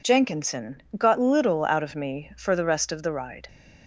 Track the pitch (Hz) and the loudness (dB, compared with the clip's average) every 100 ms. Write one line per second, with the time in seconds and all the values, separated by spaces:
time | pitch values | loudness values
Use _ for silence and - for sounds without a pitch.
0 | - 254 254 156 143 131 110 - - 208 | 4 4 4 -2 -4 -8 -10 -14 -14 0
1 | 226 220 247 294 247 160 151 156 147 151 | 2 4 4 4 2 2 0 0 -2 -6
2 | 139 135 151 - - 180 165 156 - 156 | -6 -6 -10 -8 -2 0 2 0 -2 -4
3 | 165 147 127 123 - - - - | -4 -6 -8 -14 -18 -20 -20 -20